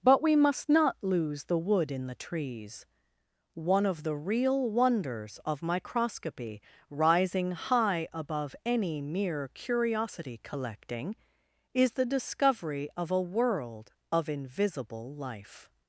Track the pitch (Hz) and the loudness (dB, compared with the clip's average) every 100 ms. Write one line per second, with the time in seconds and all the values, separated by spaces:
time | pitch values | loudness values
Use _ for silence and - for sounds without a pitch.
0 | - 262 311 302 285 277 - 311 302 - | 8 6 6 6 6 4 4 6 4 0
1 | 190 185 156 147 - 170 175 202 147 135 | 0 0 0 -4 0 0 2 2 2 -2
2 | 127 127 - 170 139 117 104 - - _ | -6 -8 -6 -4 -4 -8 -12 -16 -20 _
3 | _ _ _ _ _ - 160 196 202 156 | _ _ _ _ _ -6 2 4 2 0
4 | 156 147 160 233 262 269 247 214 254 233 | -4 -4 -2 0 2 2 0 2 4 2
5 | 147 113 107 - - 147 165 180 - 233 | 0 -6 -8 -6 -4 -2 0 -2 -2 -2
6 | 233 - 160 - 117 107 _ - _ 147 | -2 -4 -10 -6 -8 -8 _ -20 _ 2
7 | 156 170 185 190 180 175 - 247 214 170 | 4 4 4 0 -2 -4 0 2 2 0
8 | 160 165 147 151 147 - 240 240 185 151 | -4 -8 -4 -4 -4 -6 -2 0 0 -2
9 | 143 175 196 151 139 - - 240 233 220 | -4 -2 0 -2 -6 -8 -4 0 0 0
10 | 226 - 131 117 - 143 127 101 - 120 | -4 -6 -10 -10 -8 -6 -6 -8 -8 -6
11 | 151 220 _ _ _ _ _ 254 254 - | -6 -8 _ _ _ _ _ 2 2 2
12 | 247 269 - - 262 240 165 143 147 - | 0 0 -4 2 2 2 -4 -4 -6 -4
13 | 165 185 175 202 247 180 120 110 - _ | 0 0 0 0 0 0 -4 -10 -16 _
14 | _ 165 156 147 131 131 202 147 117 113 | _ 0 0 -6 -6 -2 -2 -2 -8 -10
15 | 120 147 135 107 101 - - _ | -10 -8 -8 -10 -14 -20 -20 _